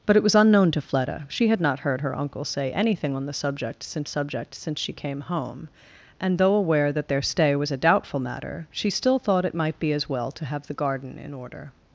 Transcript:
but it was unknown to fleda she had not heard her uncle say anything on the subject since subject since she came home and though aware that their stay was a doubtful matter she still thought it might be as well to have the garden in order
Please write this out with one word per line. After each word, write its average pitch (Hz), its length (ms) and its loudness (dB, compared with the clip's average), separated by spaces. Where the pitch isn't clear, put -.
but 208 120 4
it 214 60 6
was 208 120 4
unknown 208 360 8
to 151 100 -2
fleda 135 480 -2
she - 200 2
had 214 120 2
not 139 200 0
heard 131 200 0
her 135 160 -4
uncle 143 260 -6
say 139 280 -4
anything 185 440 0
on 135 120 -4
the 143 60 -8
subject 139 500 -4
since - 260 -6
subject 143 480 -6
since - 260 -6
she - 140 -6
came 139 280 -6
home 143 480 -6
and 185 180 0
though 190 180 6
aware 156 380 2
that 147 160 -2
their 139 120 0
stay 143 340 2
was 143 160 -2
a 139 60 -2
doubtful 165 420 2
matter 135 520 -6
she - 180 -2
still 254 300 2
thought 185 260 0
it - 100 -4
might 160 240 -2
be 156 120 0
as 147 180 -2
well 127 220 -2
to 151 140 -8
have 147 220 -6
the 156 60 -10
garden 135 460 -4
in 143 140 -12
order 131 400 -12